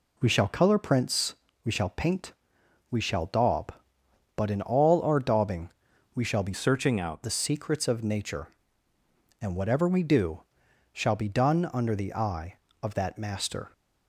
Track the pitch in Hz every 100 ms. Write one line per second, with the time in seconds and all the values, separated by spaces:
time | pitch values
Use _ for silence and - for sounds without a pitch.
0 | _ _ 120 - 98 - 185 208 - 131
1 | 123 - - - _ _ 117 - 92 -
2 | 160 185 - _ _ _ _ _ _ 120
3 | - 92 82 107 120 78 - - _ _
4 | _ _ _ - 104 101 - 127 156 170
5 | 147 147 127 110 104 87 85 _ _ _
6 | _ - 117 110 92 92 - 131 143 110
7 | 85 78 113 - - 147 - 147 - 113
8 | 107 107 - 76 73 _ _ _ _ _
9 | _ _ _ _ 107 90 98 135 175 185
10 | 156 143 87 78 _ _ _ _ _ -
11 | - 107 104 110 135 165 175 123 117 104
12 | 98 - 107 85 82 - _ _ 110 101
13 | 92 - 104 98 - - - _ _ _